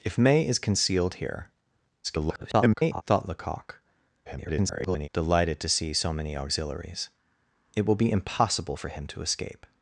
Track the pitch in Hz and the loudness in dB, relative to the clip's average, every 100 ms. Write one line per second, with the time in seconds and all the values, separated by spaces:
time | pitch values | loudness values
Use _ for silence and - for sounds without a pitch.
0 | 101 - 123 151 135 120 - 98 - 92 | -2 4 6 6 4 0 2 2 2 2
1 | 90 - - - - _ _ _ _ _ | 2 -2 -6 -6 -12 _ _ _ _ _
2 | - - 78 - - 110 117 107 160 - | -6 -2 -2 -4 0 4 4 4 2 -2
3 | - 101 95 82 - - - - _ _ | 0 0 0 -6 -6 -8 -12 -20 _ _
4 | _ _ - 69 - 78 95 - 90 90 | _ _ -14 -10 -2 0 0 0 -2 -2
5 | 73 - 80 87 85 76 82 - 80 76 | -2 -2 4 4 4 0 -2 -2 -2 -2
6 | 87 78 78 71 69 - 76 - - 92 | -2 -2 -4 -4 -4 -4 -4 -6 -8 -10
7 | - _ _ _ _ _ _ - 107 104 | -12 _ _ _ _ _ _ -2 2 2
8 | 117 92 - - 113 - 85 69 78 - | 4 2 -2 0 2 2 -4 -8 -8 -8
9 | 73 - - - - - - _ | -10 -8 -6 -6 -8 -12 -20 _